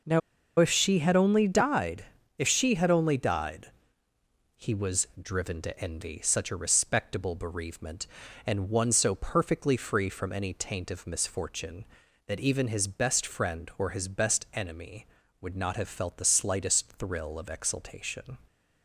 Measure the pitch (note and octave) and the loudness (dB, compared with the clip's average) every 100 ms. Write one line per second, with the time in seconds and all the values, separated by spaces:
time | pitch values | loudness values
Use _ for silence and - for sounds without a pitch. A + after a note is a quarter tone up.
0 | - E3 _ _ _ - E3+ - - F#3+ | 2 0 _ _ _ 4 4 4 4 4
1 | D#3 F3+ G3 G#3+ G#3 G#3 C#4 G#3 F2 F2+ | 6 6 6 6 6 4 4 2 -2 -6
2 | - _ _ - C#3 - C4 F#3+ F3 E3+ | -12 _ _ -2 0 2 2 4 4 4
3 | D#3+ C#3 A#2 E2+ D#2 F2 - _ _ _ | 4 2 2 0 -2 -8 -20 _ _ _
4 | _ _ _ _ _ _ - G2+ G2 F#2 | _ _ _ _ _ _ -4 0 0 0
5 | - - - F#2 F2+ E2+ - - F2+ D#2+ | -2 -6 -4 -2 -2 -6 -6 -6 -6 -6
6 | E2+ D#2 - A2+ - F2+ E2+ - - A#2+ | -8 -4 0 0 0 -6 2 2 4 0
7 | - G#2+ F#2 F2 F2 F2 E2 - D#2+ E2 | 0 -4 -4 -4 -6 -6 -8 -8 -10 -10
8 | - - - - - G#2 F#2+ A2+ A#2 A2+ | -12 -14 -18 -8 -2 -2 2 2 4 4
9 | A2 F#2+ - E3+ - E3 D3 B2 - A2 | 2 0 0 0 2 0 2 0 2 0
10 | F#2+ - F#2+ G2 G2 F#2 - G2 F2 F2+ | 0 -2 -6 -4 -4 -6 -6 -6 -6 -8
11 | - E2 - - D#2+ - E2 F2+ - - | -6 -4 -4 -4 -6 -8 -10 -12 -16 -20
12 | _ _ - G2+ C3+ C3+ B2 G#2+ G2 - | _ _ -8 -2 0 2 0 0 -2 0
13 | B2 - - - F#2+ E2 E2 - F#2+ G2+ | 0 0 -2 -2 -2 -2 -10 -4 -4 -2
14 | F#2 F#2+ A2 - - - F2+ D#2+ E2+ A2 | -6 -2 0 0 -2 -8 -6 -8 -12 -16
15 | - _ _ _ F#2 F#2 F#2 F#2 G2 - | -18 _ _ _ -8 -4 -2 -2 -6 -4
16 | F2+ - E2+ - G#2 F#2+ - - - - | -6 0 2 2 2 0 2 0 0 -10
17 | G2 E2+ D2+ D#2 D#2+ D#2+ - - - - | -6 -4 -6 -8 -10 -6 -6 -6 -12 -12
18 | - - - C3 - _ _ _ | -10 -10 -12 -16 -18 _ _ _